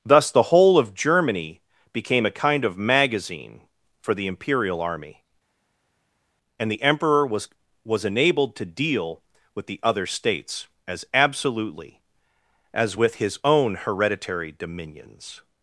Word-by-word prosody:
Thus 145 0 +6
the - - +6
whole 185 +2 +7
of 105 -7 -2
Germany 110 - 0 0.3
became 120 0 0
a 105 - 0
kind 145 -1 0
of 90 - -3
magazine 115 -3 0 0.4
for - - -2
the 100 0 -6
imperial 95 - -3
army, 85 -2 -8 1.3
and 110 -1 -3
the 105 - -5
Emperor 145 0 +3
was 105 -5 -6 0.4
was 110 -2 -3
enabled 140 - +1
to - - -8
deal 85 - -4 0.3
with - - -10
the - - -10
other - - -1
states - - -4 0.2
as - - -8
absolutely 135 -5 0 0.7
as 110 -3 -1
with 115 +2 +1
his 100 -1 -4
own 140 -7 +3
hereditary 95 -5 -4
dominions. 85 -3 -14
110 Hz, 130 wpm, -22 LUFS, 95-145 Hz, 1.3 s, whole